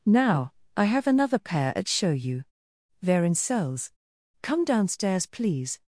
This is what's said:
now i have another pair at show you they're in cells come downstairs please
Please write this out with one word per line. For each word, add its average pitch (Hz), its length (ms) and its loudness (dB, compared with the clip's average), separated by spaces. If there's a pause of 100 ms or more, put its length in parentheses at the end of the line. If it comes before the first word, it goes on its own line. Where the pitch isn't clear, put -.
now 208 480 2 (220)
i 202 100 2
have 247 200 0
another 269 320 2
pair 143 400 -2
at 98 100 -4
show - 240 0
you 127 320 -4 (580)
they're 180 220 2
in 170 120 2
cells 151 560 -4 (500)
come 330 220 -2
downstairs 196 640 0
please 147 540 -4 (180)